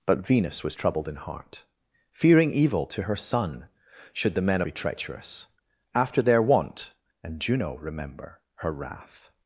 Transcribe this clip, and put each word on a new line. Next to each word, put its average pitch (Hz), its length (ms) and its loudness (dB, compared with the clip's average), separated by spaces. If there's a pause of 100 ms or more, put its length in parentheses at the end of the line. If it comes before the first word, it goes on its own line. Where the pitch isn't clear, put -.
But 92 200 2
Venus 107 380 2
was 76 120 -4
troubled 78 340 -2
in 76 80 -8
heart, - 480 -14 (480)
fearing 165 400 6
evil 123 360 2
to - 160 -6
her 101 120 -2
son 87 520 -2 (440)
should - 220 -2
the 92 80 0
men 95 200 2
be 78 100 -2
treacherous, - 760 -6 (460)
after 127 280 0
their 117 200 6
wont, 113 520 0 (300)
and 80 180 -8
Juno 98 360 -2
remember 76 640 -10 (140)
her 82 160 -4
wrath. - 580 -12 (160)